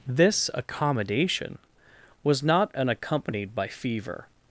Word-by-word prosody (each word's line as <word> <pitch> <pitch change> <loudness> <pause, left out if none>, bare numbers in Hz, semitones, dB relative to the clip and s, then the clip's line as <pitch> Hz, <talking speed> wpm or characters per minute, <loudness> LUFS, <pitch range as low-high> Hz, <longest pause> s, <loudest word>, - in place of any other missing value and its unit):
This 170 +10 +5
"accommodation" 145 - -1 0.7
was 145 -2 +3
not 175 +7 +4
unaccompanied 120 -5 -2
by 95 -4 -2
fever. 115 -3 -7
135 Hz, 95 wpm, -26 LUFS, 110-155 Hz, 0.7 s, This